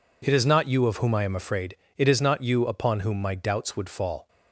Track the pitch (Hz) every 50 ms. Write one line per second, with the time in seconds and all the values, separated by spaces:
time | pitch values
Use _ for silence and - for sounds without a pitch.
0 | _ _ _ _ - 139 139 135 120 139 151 160 151 139 127 131 123 117 101 -
1 | 123 120 113 104 104 95 95 92 - - 107 98 92 92 - _ _ _ _ -
2 | 139 135 139 120 139 139 143 - 127 120 123 120 120 117 110 - - 120 110 104
3 | 95 110 104 98 98 98 95 92 - 107 101 110 - - - 107 95 - - -
4 | 98 90 80 65 - _ _ _ _ _